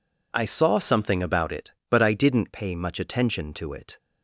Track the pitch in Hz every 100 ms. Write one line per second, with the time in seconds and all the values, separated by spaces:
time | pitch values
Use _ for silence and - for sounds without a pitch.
0 | _ _ _ 117 113 - 160 202 - 113
1 | 104 92 90 87 80 78 - _ _ 117
2 | 110 107 139 123 - - 101 87 87 -
3 | 90 - 123 - 76 73 78 71 - -
4 | _ _